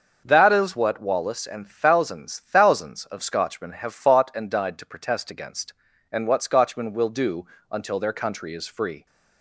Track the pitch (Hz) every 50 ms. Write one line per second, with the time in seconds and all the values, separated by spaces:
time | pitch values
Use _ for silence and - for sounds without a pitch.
0 | _ _ _ _ _ 123 143 156 185 208 208 202 196 185 175 120 117 110 110 -
1 | 107 98 95 90 87 101 117 - - - 101 107 101 _ _ _ - 151 170 170
2 | 156 - 95 78 69 - - - _ _ - 185 208 202 147 92 85 71 62 -
3 | - _ - 98 - - - 107 92 80 - - 90 87 87 - - 117 - -
4 | - 139 131 131 131 - - 113 110 101 107 104 98 92 82 - - _ - 82
5 | - - 120 107 - - 82 - 73 65 _ - - - _ _ _ _ _ _
6 | _ _ - 113 113 110 127 127 - - - 131 123 - - 127 117 110 101 113
7 | 117 110 110 131 135 107 85 85 87 _ - _ _ _ - 107 101 - 98 98
8 | 104 107 107 - 120 110 101 - - 82 82 82 - - _ - 110 92 78 69
9 | _ _ _ _ _ _ _ _